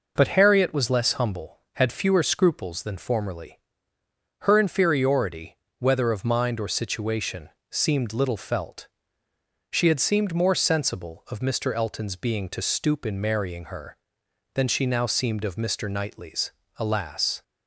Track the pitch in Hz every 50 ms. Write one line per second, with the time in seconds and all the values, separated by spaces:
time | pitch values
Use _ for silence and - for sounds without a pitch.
0 | _ _ _ - 139 - - 190 196 208 202 196 185 - - 147 120 - 127 123
1 | 120 - - - 123 110 92 90 80 - - _ _ _ _ - 131 120 - -
2 | - 190 190 180 151 - - - 185 175 156 - 101 90 82 - - 107 98 90
3 | - - 123 110 104 98 87 82 82 - - _ _ _ _ _ _ _ _ _
4 | _ _ _ _ _ _ _ _ - - 208 214 208 185 - - 185 170 156 135
5 | 131 131 139 135 110 90 80 82 82 - _ _ _ _ _ _ 123 131 135 127
6 | 123 117 110 98 - 117 117 120 123 123 120 107 107 95 - - 117 - - -
7 | 104 110 110 113 - - - 90 76 - _ _ _ _ - - - - 147 139
8 | 123 107 110 117 135 131 117 101 - - 120 101 85 - - - - _ _ _
9 | _ _ _ _ _ _ _ _ _ _ _ _ _ _ - - - 165 160 143
10 | - - 208 208 214 185 165 170 180 185 185 - - - 160 156 135 - - 92
11 | 90 82 82 - _ - 117 101 123 131 131 - - 135 110 117 113 110 - -
12 | 110 101 95 - - 120 113 104 95 92 - - - - - - - 151 151 -
13 | - 110 98 98 101 110 110 107 101 90 87 85 85 - 95 80 71 - - _
14 | _ _ _ _ _ _ _ _ _ _ _ - 131 127 - - 135 127 127 120
15 | 123 120 - - - 117 110 107 101 98 90 107 113 110 - - 117 101 98 101
16 | 101 104 - - 87 80 - - - - _ _ _ _ _ - 113 107 107 104
17 | 87 76 73 - - - - - _ _ _ _ _